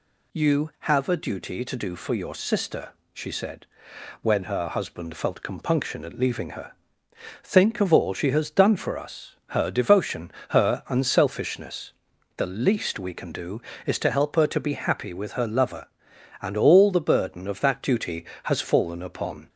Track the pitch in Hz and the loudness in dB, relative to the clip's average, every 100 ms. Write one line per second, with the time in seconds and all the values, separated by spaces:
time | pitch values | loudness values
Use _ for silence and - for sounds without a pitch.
0 | _ _ _ 156 151 143 151 _ - 143 | _ _ _ 0 2 2 0 _ 0 2
1 | 135 180 135 98 - 95 127 123 104 90 | 2 -2 -2 -6 -6 -6 -6 -4 -6 -6
2 | - 117 82 76 - 208 - 104 - _ | -4 -4 -4 -8 -4 -2 -2 -8 -10 _
3 | _ - - - 82 76 - _ - - | _ -12 -10 -8 -8 -10 -20 _ -20 -18
4 | - - 110 104 92 98 85 - 101 - | -16 -4 2 2 2 -2 -2 -4 -6 -8
5 | 82 82 104 90 - 92 - 165 - - | -8 -4 -4 -4 -10 -8 0 0 0 -8
6 | 82 - 127 117 82 - - _ _ _ | -10 -2 0 0 -6 -8 -12 _ _ _
7 | _ - - - - 185 208 - 190 156 | _ -20 -20 -20 4 4 4 2 6 6
8 | 87 95 143 143 151 - 196 190 - 76 | 4 0 0 0 0 4 6 4 -2 -6
9 | 71 - - _ _ 113 87 104 120 202 | -8 -14 -18 _ _ 0 2 0 6 6
10 | - 82 90 - - 139 101 123 - 127 | 6 -8 -10 -14 2 4 4 0 -2 -2
11 | 135 - 143 - 92 - 76 - - _ | 2 4 2 0 -8 -8 -12 -14 -16 _
12 | _ _ _ - 92 95 143 220 - - | _ _ _ -6 -4 0 0 0 -4 -6
13 | 92 87 87 85 87 110 - - - - | -8 -8 -10 -8 -8 -8 -12 -8 -4 -2
14 | 143 131 147 - 151 147 147 143 - 139 | 0 0 0 2 2 0 -4 -4 -2 -2
15 | 101 90 104 - 113 113 127 82 - _ | -4 -6 -6 -4 -2 0 0 -2 -14 _
16 | _ - - - 98 101 123 185 202 175 | _ -20 -20 -12 -6 4 8 8 8 2
17 | 156 127 95 87 95 98 139 123 - 117 | 2 0 0 -6 -6 0 0 0 0 0
18 | - 82 - - - 147 - 139 87 85 | -2 -8 -10 -12 -2 -2 2 2 2 -6
19 | 90 - 90 78 76 | -8 -6 -6 -6 -14